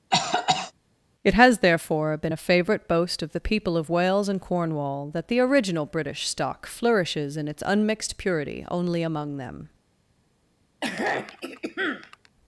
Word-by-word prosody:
It 200 - +5
has, 245 -1 +9
therefore, 160 -3 +2
been 160 +1 -4
a 160 - -3
favorite 180 +4 +2
boast 170 0 +1
of 160 -2 -7
the 175 - -4
people 190 -5 -1
of 165 0 -3
Wales 185 +4 +2
and 195 -2 -2
Cornwall 145 -5 -3
that 165 -1 -5
the 245 +1 +2
original 220 - +3
British 160 0 -4
stock - - -4
flourishes 160 -10 0
in 150 -1 -5
its 150 0 -9
unmixed 215 +2 0
purity 165 -8 -3
only 175 -1 -2
among 150 -3 -5
them. 125 -3 -12
170 Hz, 130 wpm, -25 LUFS, 155-195 Hz, -, has